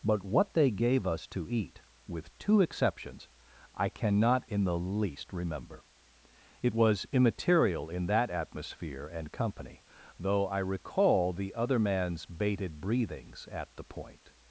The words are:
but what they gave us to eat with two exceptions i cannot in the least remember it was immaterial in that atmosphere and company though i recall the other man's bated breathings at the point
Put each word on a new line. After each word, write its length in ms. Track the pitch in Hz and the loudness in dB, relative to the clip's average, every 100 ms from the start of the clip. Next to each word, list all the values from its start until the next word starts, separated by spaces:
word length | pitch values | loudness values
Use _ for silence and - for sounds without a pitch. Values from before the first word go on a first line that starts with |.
but 200 | - 107 | 2 0
what 300 | 95 120 208 | 2 2 2
they 180 | 170 139 | 2 2
gave 340 | 101 120 131 | 4 2 2
us 220 | 92 82 - | 2 -2 -4
to 200 | 95 82 | -6 -2
eat 340 | 117 85 - - _ - | -2 -2 -10 -20 _ -8
with 300 | 85 - _ | -8 -8 _
two 220 | - 214 | 2 4
exceptions 680 | 180 - 117 - - - - _ - - - | 4 2 0 0 -12 -12 -18 _ -20 -20 -16
i 140 | - 98 | -4 -4
cannot 540 | - 107 101 113 127 - | 0 2 4 4 2 0
in 160 | 101 | 0
the 140 | 95 87 | 2 0
least 540 | 90 104 101 69 - | 0 0 -2 -4 -8
remember 520 | 90 87 76 60 - _ _ _ _ - - - - | -6 -4 -6 -8 -16 _ _ _ _ -20 -20 -20 -4
it 120 | 123 | -2
was 320 | 110 113 104 - | 4 4 4 0
immaterial 760 | 131 123 - - 175 113 80 78 | 4 4 4 2 4 4 2 -2
in 180 | 90 87 | -2 0
that 220 | 107 120 | 2 2
atmosphere 800 | 87 80 - 76 - 80 67 73 | -2 -4 -8 -10 -8 -8 -8 -8
and 240 | 85 78 | -8 -8
company 520 | - 113 - - - _ - - - | -4 -4 -4 -14 -16 _ -20 -20 -6
though 280 | 95 101 98 | 0 0 2
i 120 | 98 | 0
recall 760 | 95 95 - - 196 101 90 | -2 -4 -4 2 4 4 2
the 200 | 90 98 | -2 -6
other 240 | 117 120 123 | -4 0 2
man's 460 | 104 95 90 85 | 2 2 0 -4
bated 560 | - 82 104 101 92 76 | -8 -4 -2 -2 -4 -6
breathings 680 | 92 123 98 73 64 - - | -2 0 -2 -6 -12 -16 -10
at 240 | 87 78 | -8 -8
the 80 | - | -12
point 500 | - - - 76 - _ _ | -12 -12 -12 -16 -20 _ _